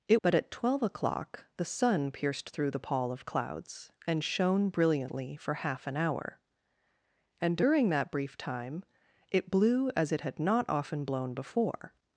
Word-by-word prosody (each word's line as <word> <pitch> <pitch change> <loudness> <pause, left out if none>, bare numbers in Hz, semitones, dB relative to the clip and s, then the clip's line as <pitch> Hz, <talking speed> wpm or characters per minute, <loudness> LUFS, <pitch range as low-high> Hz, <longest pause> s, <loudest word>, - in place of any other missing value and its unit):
It 225 +2 +8
but 175 -1 +4
at 165 - +2
twelve 255 +2 0
o'clock 205 -3 -3
the 175 - -2
sun 175 - +2
pierced 140 0 -3
through 145 -3 -1
the 140 - -3
pall 130 -2 -1
of 125 +1 -8
clouds - - -5 0.2
and 160 -2 +1
shone 190 +4 +3
brilliantly 145 -5 0
for 150 0 -3
half 145 -3 -4
an 140 +1 -4
hour, 160 -2 -2 1.0
and 170 0 +2
during 270 -4 +5
that 155 +1 +1
brief 140 -2 -4
time 130 +7 -6 0.5
it 185 -1 +1
blew 240 +7 +4
as 160 -1 +2
it 155 - 0
had - - -6
not 215 +10 +2
often 145 0 -1
blown 130 -2 -3
before. 180 - -2
160 Hz, 170 wpm, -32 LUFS, 140-195 Hz, 1.0 s, It